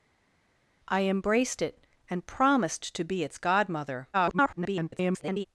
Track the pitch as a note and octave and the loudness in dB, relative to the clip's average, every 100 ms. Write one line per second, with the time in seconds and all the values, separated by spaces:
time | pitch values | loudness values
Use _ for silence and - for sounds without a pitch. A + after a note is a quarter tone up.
0 | _ _ _ _ _ _ _ _ - F#3+ | _ _ _ _ _ _ _ _ -2 0
1 | G3 G3 G3+ A3+ B3+ - D#3 - _ _ | 2 2 2 2 2 -2 -4 -4 _ _
2 | _ F3+ - - C4+ C#4 E3 - - - | _ -6 -6 2 4 4 2 -2 -8 -6
3 | E3+ F#3+ C#3+ - F3 F#3+ G3+ D#3 C#3+ B2+ | -4 -2 -4 -4 2 2 2 -2 -4 -8
4 | C3 G3 F3 F#3 - - F3 F#3+ D#3+ - | -4 0 2 2 0 0 -4 -2 -4 -2
5 | F3+ F#3 E3+ F#3+ F#3+ | -2 -2 -4 -4 -4